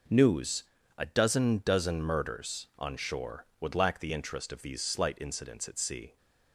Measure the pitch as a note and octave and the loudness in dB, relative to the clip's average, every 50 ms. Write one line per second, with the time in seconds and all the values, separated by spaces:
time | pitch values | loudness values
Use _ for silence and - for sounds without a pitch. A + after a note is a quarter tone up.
0 | _ - A2 B2 C#3 B2 F2 C#2 B1 - - - - _ _ _ _ _ _ - | _ 4 6 8 8 8 6 2 -2 -4 -6 -6 -8 _ _ _ _ _ _ -8
1 | D2 D2+ _ - A2 A2+ - C3+ B2+ A#2+ A2+ G2+ - G#2 F#2+ F#2+ E2+ F2+ E2+ D#2+ | -8 0 _ 4 4 4 4 2 2 2 2 2 4 4 2 4 2 0 -2 -2
2 | D#2+ D#2+ D#2+ D2+ C#2 - A1+ - - - - - - _ _ - C#2+ C#2+ C2+ C2 | 0 0 0 0 -2 -4 -8 -10 -10 -10 -10 -10 -12 _ _ -8 -8 -8 -6 -6
3 | - - D2 C2 B1+ A#1 A1+ - - _ _ _ D#2+ D2+ - F2 F#2+ F#2 - - | -6 -4 -4 -4 -6 -8 -10 -12 -16 _ _ _ -6 -2 2 2 2 2 2 -2
4 | - D#2 D#2 D2+ - - - C2 - - C#2+ C#2 - C#2+ C2 B1 - - - F#2 | -6 -4 -4 -4 -4 -6 -8 -8 -8 -8 -12 -10 -10 -10 -8 -6 -6 -6 -2 0
5 | F2+ D#2 - - D2+ C#2+ - - C#2+ B1+ A#1 - - - - - - - - - | 0 0 0 -4 -8 -8 -8 -10 -10 -12 -12 -12 -12 -10 -6 -6 -6 -6 -6 -8
6 | - - _ _ _ _ _ _ _ _ | -12 -14 _ _ _ _ _ _ _ _